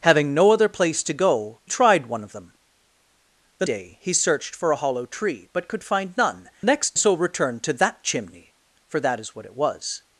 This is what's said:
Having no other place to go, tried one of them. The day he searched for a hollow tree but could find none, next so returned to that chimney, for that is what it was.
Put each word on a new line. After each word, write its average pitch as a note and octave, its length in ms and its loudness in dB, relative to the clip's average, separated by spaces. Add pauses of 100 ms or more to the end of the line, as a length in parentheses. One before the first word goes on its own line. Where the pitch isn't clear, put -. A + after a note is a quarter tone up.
Having D3+ 320 4
no F#3 180 6
other G#3+ 180 4
place E3+ 340 -2
to F3 100 -6
go, B2 520 0
tried G3 400 4
one A2+ 180 -8
of G#2 120 -18
them. F#2 200 -16 (1040)
The F#3 80 -2
day F#2 360 -6
he F#3 120 -6
searched - 420 -2
for E3+ 160 -2
a C#3+ 60 2
hollow B2+ 300 -4
tree B2 460 -6
but F3+ 160 -6
could - 160 -8
find G3 320 -4
none, A2+ 320 -2 (140)
next C#4 360 0
so G3+ 160 4
returned D#3 500 -2
to D#3 100 -2
that F#3+ 280 0
chimney, F2+ 500 -8 (340)
for D#3 140 -6
that B2+ 200 -2
is G#2+ 140 -16
what G#2+ 120 -16
it G2+ 100 -18
was. B2+ 460 -4 (180)